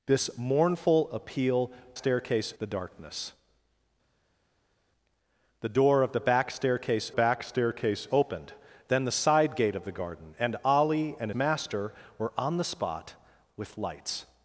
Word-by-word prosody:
This 135 -1 +2
mournful 160 +5 +3
appeal 125 -2 -1 0.2
staircase 125 -4 -1
the 110 - -5
darkness. 100 -4 -8 2.3
The 115 - -3
door 135 +3 +5
of 130 - +1
the 120 - 0
back 125 +3 +3
staircase 125 -4 -1
back 115 +1 +2
staircase 115 -4 -1
opened, 140 +1 0 0.3
then 130 +1 +2
the 120 - -2
side 155 +4 +4
gate 105 -9 +1
of 95 - -7
the 100 - -8
garden, 85 -3 -9
and 120 -1 0
Ali 150 +2 +3
and 110 -2 -4
master 120 -7 -1 0.2
were 110 +1 -3
on 155 +5 -1
the 175 - 0
spot - - -5 0.4
with - - -11
lights. - - -5
125 Hz, 135 wpm, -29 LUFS, 115-140 Hz, 2.3 s, door